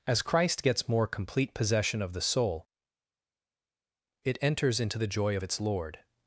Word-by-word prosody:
As 120 -4 +3
Christ 170 +1 +2
gets 130 -4 +2
more 115 -2 +2
complete 130 +7 -2
possession 110 -1 +1
of 95 -3 -5
the 90 - -7
soul, - - +1 1.6
it 130 -2 0
enters 140 -4 +2
into 110 0 -2
the 110 - 0
joy 105 0 -1
of 95 - -3
its 95 +2 -2
Lord. 100 -7 -3
110 Hz, 165 wpm, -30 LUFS, 100-130 Hz, 1.6 s, As